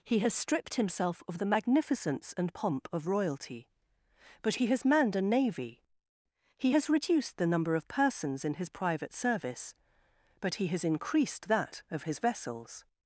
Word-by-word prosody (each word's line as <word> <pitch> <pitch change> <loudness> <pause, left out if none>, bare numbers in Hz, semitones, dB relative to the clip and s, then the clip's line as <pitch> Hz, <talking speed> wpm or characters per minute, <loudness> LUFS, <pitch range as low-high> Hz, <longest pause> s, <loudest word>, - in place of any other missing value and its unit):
He 230 -3 +2
has 230 +1 +2
stripped 315 - -1
himself 180 -6 -1
of 180 -2 -7
the 200 - -2
magnificence 225 - +1
and 180 -1 -2
pomp 135 -2 -3
of 170 -1 -4
royalty, 145 - -2 0.7
but 220 - +1
he 250 - +2
has 260 +2 +1
manned 270 -7 +5
a 195 - +2
navy; 195 - 0 0.7
he 260 -1 +2
has 305 +1 +3
reduced 310 -2 +2
the 175 - +1
number 165 -1 +2
of 160 - -2
persons 155 - 0
in 150 -1 -1
his 180 -2 -6
private 165 -5 -3
service, 215 - -2 0.7
but 185 -3 -1
he 195 -4 -1
has 180 0 -2
increased 195 - 0
that 220 -1 +1
of 155 -1 -6
his 155 -2 -4
vessels. 120 - -4
190 Hz, 165 wpm, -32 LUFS, 160-245 Hz, 0.7 s, manned